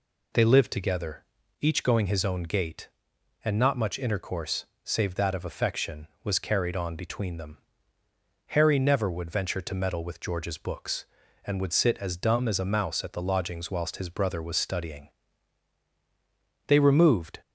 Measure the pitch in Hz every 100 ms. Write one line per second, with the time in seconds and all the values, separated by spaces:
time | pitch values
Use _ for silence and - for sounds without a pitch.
0 | _ _ _ - 113 131 131 - 92 90
1 | 82 - _ _ _ _ 151 - - 117
2 | 98 98 101 92 85 101 82 - - _
3 | _ _ _ _ 110 104 131 131 110 -
4 | 123 104 - 87 78 - - _ - -
5 | 101 90 98 90 90 - 107 - - 78
6 | 76 _ 107 - - 104 87 90 85 82
7 | 87 - 95 82 76 76 _ _ _ _
8 | _ _ _ _ _ 147 156 143 135 139
9 | 101 85 82 101 95 95 - 95 92 85
10 | 85 - - 85 85 80 - 80 - -
11 | - _ _ _ - 98 92 - 120 113
12 | 98 90 110 117 123 98 95 107 90 -
13 | 87 - 92 95 87 85 85 92 85 -
14 | 90 - 95 85 82 82 - 90 82 73
15 | 71 _ _ _ _ _ _ _ _ _
16 | _ _ _ _ _ _ - 147 143 139
17 | 170 101 80 - _